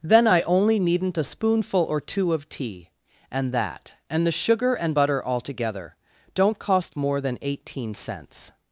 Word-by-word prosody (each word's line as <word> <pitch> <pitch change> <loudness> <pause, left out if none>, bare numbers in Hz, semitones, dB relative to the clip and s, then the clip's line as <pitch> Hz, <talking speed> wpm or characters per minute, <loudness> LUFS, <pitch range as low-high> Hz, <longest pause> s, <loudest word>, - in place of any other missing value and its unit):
Then 225 +8 +7
I 180 -6 +6
only 200 +6 +3
needn't 180 0 +1
a 155 - +2
spoonful 220 +2 +1
or 150 -2 -1
two 185 -1 -1
of 150 -1 -4
tea, 100 - -8 0.4
and 130 -1 -2
that, 115 -8 -3 0.2
and 160 +3 +1
the 170 - +3
sugar 230 +8 +2
and 165 -9 -2
butter 140 -2 +2
altogether, 120 - -4 0.4
don't 200 +3 +3
cost 185 -5 0
more 140 -1 0
than 135 -3 -3
eighteen 135 -5 -5
cents." - - -11
155 Hz, 165 wpm, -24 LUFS, 135-190 Hz, 0.4 s, Then